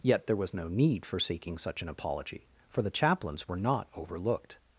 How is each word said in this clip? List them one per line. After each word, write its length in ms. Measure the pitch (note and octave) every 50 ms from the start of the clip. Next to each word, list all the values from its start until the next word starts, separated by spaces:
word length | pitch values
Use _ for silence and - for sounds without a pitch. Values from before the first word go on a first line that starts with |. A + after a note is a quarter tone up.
Yet 260 | - B2+ A#2 G2 -
there 80 | - A2
was 180 | G2+ G2 F2+ -
no 140 | F#2 D#2+
need 380 | E2 F2 A2 C#3+ E3 B2 F2+ -
for 140 | - - F2+
seeking 380 | - - E2+ E2 - F2 E2+
such 260 | D#2+ - E2 D#2+ -
an 60 | - D#2+
apology, 580 | D2 - - D#2+ C#2+ C#2+ D2 - - - - _ _ _ _ _
for 120 | - A#2+
the 100 | G#2+ G2
chaplains 580 | - - D3+ D3+ F#3 - - E2+ D2 D2 - -
were 100 | F2+ F2+
not 300 | G2+ B2 C#3 A2 - - -
overlooked. 640 | F2+ E2 D#2 E2+ E2+ F#2 A2+ A#2 - - _ - - _ _ _